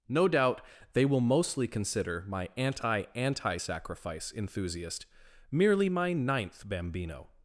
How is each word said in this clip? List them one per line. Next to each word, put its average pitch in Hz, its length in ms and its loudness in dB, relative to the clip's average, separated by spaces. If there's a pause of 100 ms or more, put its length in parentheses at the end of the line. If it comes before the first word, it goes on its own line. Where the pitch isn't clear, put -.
No 156 200 4
doubt 135 340 4 (320)
they 127 120 6
will 135 160 4
mostly 127 460 2
consider 92 600 -2
my 95 300 -4
anti 120 440 0 (140)
anti 123 420 -2
sacrifice 85 800 -8
enthusiast 90 760 -6 (440)
merely 196 380 2
my 180 240 0
ninth 131 520 -2
bambino. 87 640 -6 (160)